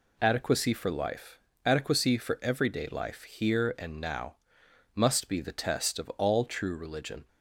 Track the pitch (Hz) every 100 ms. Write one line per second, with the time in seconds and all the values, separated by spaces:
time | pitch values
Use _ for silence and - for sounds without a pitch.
0 | _ _ 110 123 - - - 113 95 73
1 | 67 - - - _ _ 117 139 - 147
2 | 131 120 - - 127 127 127 - - -
3 | 60 - - - 107 113 117 - 87 78
4 | 80 67 62 - _ _ _ - _ -
5 | 120 - - 92 78 - - 78 - -
6 | 82 - 101 110 123 - 95 82 80 78
7 | - - - _